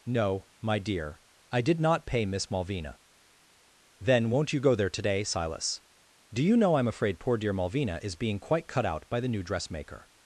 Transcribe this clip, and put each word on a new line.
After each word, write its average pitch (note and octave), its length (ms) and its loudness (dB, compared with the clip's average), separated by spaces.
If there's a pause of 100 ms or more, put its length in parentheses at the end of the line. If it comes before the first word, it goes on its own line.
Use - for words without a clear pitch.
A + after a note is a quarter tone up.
No, G2+ 420 0 (140)
my A2 160 0
dear, F2+ 440 -4 (300)
I B2 100 0
did E3 180 2
not D#3+ 260 2
pay A#2 200 0
Miss F#2+ 260 -4
Malvina." F2+ 480 -4 (1000)
"Then A2+ 300 4
won't C#3 240 2
you D3+ 60 0
go B2+ 160 6
there G2 140 2
today, G2+ 340 -2
Silas? - 580 -4 (500)
Do A#2 120 0
you G#3 120 6
know G3 200 6
I'm B2+ 120 2
afraid G#2 320 -2
poor B2 180 0
dear G#2 160 0
Malvina F#2 500 -2
is F#2+ 120 -6
being G#2+ 240 -2
quite - 280 -2
cut B2 180 -2
out D#2+ 240 -4
by A#2+ 100 -2
the A#2+ 80 -4
new A2 140 -2
dressmaker." F2 680 -6 (140)